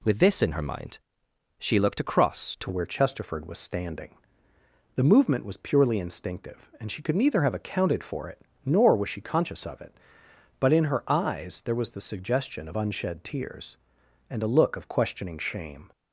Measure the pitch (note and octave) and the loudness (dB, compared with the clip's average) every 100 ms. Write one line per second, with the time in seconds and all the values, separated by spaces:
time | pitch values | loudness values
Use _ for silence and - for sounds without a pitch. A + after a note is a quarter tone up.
0 | A2 G#2 F#3+ - F#2+ D2+ D2 C#2 - - | 0 4 4 4 0 0 -6 -8 -12 -16
1 | _ _ _ _ _ _ - G#2+ G2+ - | _ _ _ _ _ _ 2 4 4 0
2 | - - A2 - - - - F#2 E2+ - | 0 4 4 2 -4 -4 -6 -4 -4 0
3 | C3+ - G2+ D#2+ D#2 - - F2+ F2+ D#2+ | 0 0 -8 -8 -6 -4 -4 -4 -6 -8
4 | D#2 _ _ _ _ _ _ _ _ - | -12 _ _ _ _ _ _ _ _ 2
5 | C3+ A#3 C4 B2+ G2+ - - C#3+ C3 A2 | 6 6 4 -2 -4 -10 0 4 4 2
6 | F2 - G2 F2+ - - - - A2 - | 0 -2 -4 -8 -12 -16 -20 -12 -10 -6
7 | D3+ D#3+ C#4 G3+ C#3+ F#2+ - - - G#2+ | -2 2 2 2 0 -2 -6 0 2 0
8 | - D2+ D#2 - _ _ - F3 A#3+ A2 | -2 -8 -8 -14 _ _ 0 4 6 4
9 | G2+ - - D#3+ E3+ - - - - _ | 0 -6 -2 -2 0 -4 -4 -8 -18 _
10 | _ _ - _ _ _ C3 D#3+ D3+ C#3 | _ _ -20 _ _ _ 4 4 2 -2
11 | - D#3 F#3 E2+ E2+ - - A#2 A#2 G2+ | 0 0 0 -4 -8 -8 -4 -2 -2 2
12 | - G2 F#2 B2+ - - D#2+ G#2+ G#2+ - | 2 2 -2 -2 -2 -10 -6 -2 -2 -2
13 | G2 E2 - C#3 - - - - _ _ | -6 -6 -8 -8 -8 -10 -14 -16 _ _
14 | _ _ _ A#2+ A2 C3+ C#3+ F#2+ - - | _ _ _ -4 2 4 4 0 -4 0
15 | A2+ - F#2 E2 - G2+ D#2 C#2 - _ | 0 -2 -10 -8 -8 -8 -10 -14 -20 _
16 | _ | _